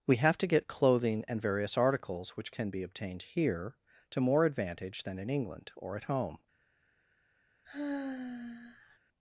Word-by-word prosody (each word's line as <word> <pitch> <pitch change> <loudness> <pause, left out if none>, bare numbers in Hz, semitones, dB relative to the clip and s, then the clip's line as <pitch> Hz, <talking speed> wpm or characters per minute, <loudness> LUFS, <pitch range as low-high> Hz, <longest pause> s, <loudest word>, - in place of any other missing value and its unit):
We 135 - +8
have 155 +6 +6
to 195 - +2
get 155 -4 +4
clothing 120 -5 +4
and 120 -2 -2
various 105 +2 0
articles 120 -8 +2
which 110 - -6
can 115 -5 -4
be 95 -1 -5
obtained 90 0 -8
here 95 - -1 0.3
to 135 - -1
more 140 +6 +6
advantage 95 - -3
than 95 -1 -7
in 100 +5 -6
England 140 0 -3
or - - -8
at - - -8
home. - - -2
115 Hz, 145 wpm, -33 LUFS, 95-135 Hz, 0.3 s, We